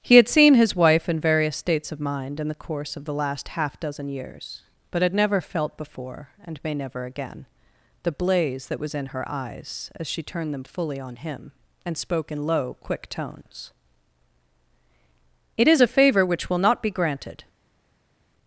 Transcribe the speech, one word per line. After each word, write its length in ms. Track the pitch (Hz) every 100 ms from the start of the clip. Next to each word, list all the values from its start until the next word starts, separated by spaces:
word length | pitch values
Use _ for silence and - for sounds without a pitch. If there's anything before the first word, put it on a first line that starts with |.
He 140 | -
had 120 | 240 226
seen 280 | 311 302
his 200 | 254 226
wife 320 | 180 165 160 -
in 120 | 165
various 380 | 160 156 156 -
states 340 | - 156 -
of 80 | 151
mind 400 | 147 143 135 143
in 80 | 156
the 80 |
course 420 | 151 - 147 147 -
of 80 |
the 80 | 151
last 360 | 147 143 143 -
half 300 | - 147 -
dozen 300 | 156 147 139
years, 540 | 139 - - - - _ _ _
but 120 | 170
had 120 | 180
never 260 | 196 208 202
felt 360 | - 175 151 -
before, 520 | 156 - 127 - 139 _
and 160 | 170 156
may 100 | 156
never 320 | 147 135 127
again, 420 | 127 131 131 - 135 _ _ _ _ _
the 80 | 175
blaze 540 | 147 180 185 151 131 -
that 120 | 147
was 160 | 151
in 120 | 147 135
her 220 | 131 -
eyes 600 | 143 123 - - - - -
as 80 | 160
she 160 | -
turned 320 | 151 175 160
them 80 | 139
fully 380 | 131 - 160 135
on 160 | 131 120
him, 340 | 156 135 135 _ _ _
and 140 | 175 160
spoke 320 | - 165 151
in 160 | 147 151
low, 300 | 160 127 -
quick 280 | - 175 -
tones:" 640 | - 139 - - - - _ _ _ _ _ _ _ _ _ _ _ _ _ _ _ _ _ _ -
It 100 | 254
is 160 | 311
a 60 | 247
favor 400 | - 277 202 180
which 200 | 170 -
will 120 | 175
not 240 | 190 240
be 80 | 220
granted. 540 | 185 165 139 - 85 - _ _ _ _ _ _ _ _ _